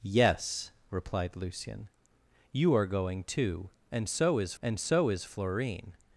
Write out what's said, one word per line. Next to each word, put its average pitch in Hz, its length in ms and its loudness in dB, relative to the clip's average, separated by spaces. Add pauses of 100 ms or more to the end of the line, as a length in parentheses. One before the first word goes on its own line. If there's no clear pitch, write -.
"Yes," 101 680 2 (200)
replied 90 440 -4
Lucien; 104 540 -10 (640)
"you 151 200 4
are 104 140 4
going 92 380 -2
too, 92 440 -2 (220)
and 113 180 -2
so 160 300 2
is 95 220 -2
and 110 180 -2
so 160 300 2
is 95 160 0
Florine." 101 720 -4 (220)